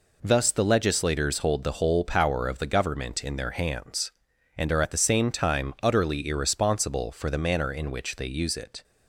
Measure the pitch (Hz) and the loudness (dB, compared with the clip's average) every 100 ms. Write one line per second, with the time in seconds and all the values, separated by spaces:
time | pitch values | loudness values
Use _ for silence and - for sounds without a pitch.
0 | _ _ 101 120 120 - 101 113 107 - | _ _ 2 4 4 2 4 4 4 2
1 | 87 76 73 - 80 71 71 - 82 85 | 2 2 0 0 0 0 -2 0 2 2
2 | 87 95 78 65 64 65 71 98 92 67 | 2 2 2 2 -4 -4 0 0 0 -4
3 | 62 - 71 69 62 - 85 62 - - | -6 -6 -6 -4 -4 -2 -4 -4 -6 -8
4 | - _ _ _ _ - 78 78 78 87 | -8 _ _ _ _ -4 0 2 0 0
5 | - 113 117 - 85 73 67 - 117 117 | 2 2 2 0 0 0 -2 -2 2 2
6 | 82 73 71 73 69 - 104 107 - 69 | 2 -2 -2 -2 -2 0 0 0 -2 -2
7 | 58 - 78 71 82 87 69 67 73 64 | -4 -4 -4 0 0 0 0 -4 -6 -6
8 | - - 65 69 82 - - - _ _ | -8 -6 -6 -2 -2 -4 -8 -18 _ _